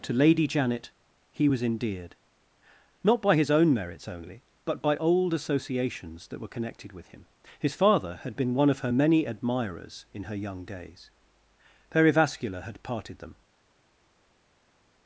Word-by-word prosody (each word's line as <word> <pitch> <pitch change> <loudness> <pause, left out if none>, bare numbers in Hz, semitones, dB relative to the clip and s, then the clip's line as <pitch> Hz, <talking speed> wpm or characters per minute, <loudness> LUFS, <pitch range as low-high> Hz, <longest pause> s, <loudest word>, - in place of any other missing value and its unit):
To - - -4
Lady 155 +4 +5
Janet 125 -5 -2 0.4
he 150 - +1
was 135 -4 +2
endeared, 110 -7 -4 0.9
not 225 +4 +4
by 200 -4 +5
his 150 -1 +2
own 155 0 +6
merits 85 -7 -6
only, 90 +7 -13 0.2
but 160 - -4
by 150 0 +2
old 175 +3 +1
associations 130 - -4
that - - -11
were - - -10
connected 115 -3 -9
with 85 -2 -17
him. - - -22 0.3
His 145 -1 -1
father 185 - +3
had 105 - -10
been 125 -2 -1
one 145 +3 +4
of 135 -1 0
her 125 -2 -2
many 155 +5 +4
admirers 115 -4 -5
in 100 -2 -10
her 105 - -8
young 100 -3 -8
days. 90 -2 -15 0.8
Perivascular 155 - +3
had - - -14
parted - - -9
them. - - -17
130 Hz, 150 wpm, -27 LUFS, 100-155 Hz, 0.9 s, own